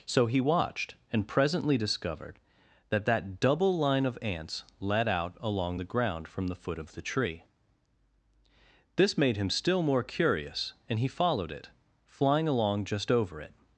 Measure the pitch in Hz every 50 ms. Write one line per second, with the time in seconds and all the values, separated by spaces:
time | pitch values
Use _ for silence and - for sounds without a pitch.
0 | _ - - 135 123 113 123 135 127 143 160 175 135 - - - - - - _
1 | _ _ - 113 101 - - 139 135 151 160 175 - 147 143 117 107 104 - -
2 | - 87 78 - - - - - _ _ _ _ _ _ _ _ _ _ 107 104
3 | 101 123 117 107 80 98 95 - - 127 147 156 190 196 185 170 151 139 135 135
4 | 135 131 117 - 117 110 90 80 82 95 - - - - _ _ 98 98 101 110
5 | 117 113 95 87 85 90 - - - 110 104 98 87 87 90 87 90 - - 120
6 | 123 107 85 82 80 - - - 95 90 87 - - 95 82 80 78 78 - 82
7 | - - - 135 123 87 80 82 - _ _ _ _ _ _ _ _ _ _ _
8 | _ _ _ _ _ _ _ _ _ _ _ _ _ _ _ _ _ _ _ -
9 | 185 202 - - 147 131 110 101 101 92 - - - 170 185 185 165 147 139 127
10 | 113 - - - 170 147 107 80 73 71 - - - - - _ _ - 117 110
11 | 127 131 - - 180 175 156 107 85 78 73 71 - - - _ _ _ _ _
12 | _ _ - - 139 135 143 156 160 156 139 120 110 101 101 104 101 - 107 101
13 | - - 127 120 107 87 78 76 76 - - _ _ _ _